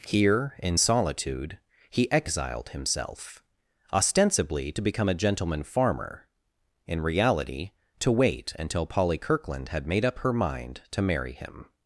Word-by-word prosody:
Here, 105 +7 +3
in 90 -2 -2
solitude, 75 - +2 0.3
he 125 0 +1
exiled 65 - -1
himself; 65 -1 -4 0.5
ostensibly 95 - +3
to 110 - -5
become 105 -1 0
a 85 -3 -1
gentleman 85 -7 0
farmer; 125 +5 -1 0.6
in 85 -1 -3
reality 80 +1 0 0.3
to 130 - +2
wait 125 +1 +2
until 80 +1 -3
Polly 85 -2 0
Kirkland 65 -3 -3
had 75 -3 -5
made 105 +8 +1
up 125 - -1
her 130 - 0
mind 65 - -3
to - - -3
marry 75 -10 -1
him. - - -15
90 Hz, 135 wpm, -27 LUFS, 75-110 Hz, 0.6 s, Here